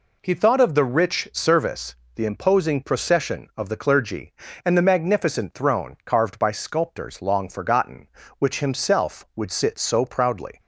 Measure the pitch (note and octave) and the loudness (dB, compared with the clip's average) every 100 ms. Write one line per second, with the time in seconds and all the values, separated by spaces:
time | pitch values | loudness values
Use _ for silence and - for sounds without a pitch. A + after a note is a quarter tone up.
0 | _ _ - F3 A3 B3+ A3+ D3 C3 C3+ | _ _ -4 2 4 6 4 4 2 2
1 | F3 - - - - E3 G#2+ - - - | 2 0 -6 -2 2 2 2 -6 -12 -16
2 | _ - G#2+ G#2 F#3+ G3 D#3 C#3+ - B2+ | _ -4 -4 0 2 2 2 -4 -2 -4
3 | - E3+ - F2 G#1+ - G2 G#2 - C#3 | 2 0 0 -8 -8 -10 -6 -4 2 2
4 | G#2+ F2 - _ - - F3+ F3 F#3 F#3 | 0 -10 -10 _ -20 -6 0 4 4 2
5 | E3 G3+ D#3+ C3 G2 - C#3 A2 C2 - | 2 0 0 -2 -6 -2 -2 0 -4 -14
6 | - A#2 A2+ - G#2+ G#2+ - D#3 E3 - | 0 0 0 0 -2 -2 -6 -4 -4 -6
7 | B1+ - F#2+ G2 F#2 - F2+ B2 - B1+ | -12 -6 -2 -2 -4 -8 0 0 0 -10
8 | _ - - _ C3+ - C#3+ C3 - F#3+ | _ -20 -20 _ -2 0 -4 -2 0 0
9 | D#2+ - - - G#2 - A#2+ - - A#2 | 0 -6 -16 -8 -6 -2 -2 -2 -2 0
10 | B2+ - B2 G#2 C2 - | 0 0 0 -2 -10 -16